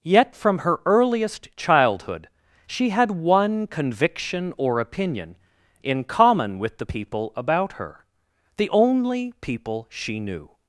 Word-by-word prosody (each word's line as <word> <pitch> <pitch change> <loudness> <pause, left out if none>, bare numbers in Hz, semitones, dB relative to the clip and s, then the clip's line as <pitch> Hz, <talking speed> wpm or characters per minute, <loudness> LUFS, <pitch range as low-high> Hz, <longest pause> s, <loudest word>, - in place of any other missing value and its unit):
Yet 210 +10 +5
from 205 -4 +1
her 170 0 0
earliest 220 +1 +2
childhood - - +2 0.4
she 250 -1 -1
had 235 +1 +2
one 200 +4 +2
conviction 160 - -3
or 125 -3 0
opinion 115 - -5 0.5
in 135 -1 -2
common 220 - +4
with 110 +3 -6
the - - -8
people 110 0 -7
about 160 +10 -1
her, - - -12 0.5
the 210 -1 0
only 245 +2 +2
people 115 -2 -7
she 110 -1 -6
knew. 90 -8 -9
175 Hz, 130 wpm, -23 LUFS, -, 0.5 s, Yet